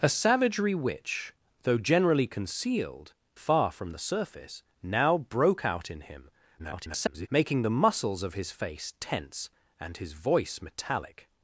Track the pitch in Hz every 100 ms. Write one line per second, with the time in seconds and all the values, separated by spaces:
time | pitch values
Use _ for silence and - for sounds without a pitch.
0 | 143 - 214 254 254 208 202 185 127 78
1 | - - - _ _ _ - 120 107 170
2 | 180 147 127 - 95 - 247 254 80 65
3 | - _ _ - - 156 101 - 90 80
4 | - 196 202 - - - _ _ 90 107
5 | 147 175 127 113 160 196 113 87 - 80
6 | - 71 65 _ _ _ 78 90 80 80
7 | - 131 92 147 156 135 110 117 214 -
8 | 110 95 92 98 92 - 90 78 - _
9 | - 117 69 - - _ _ _ 82 85
10 | 85 76 98 160 90 - 76 - - 123
11 | - - _ _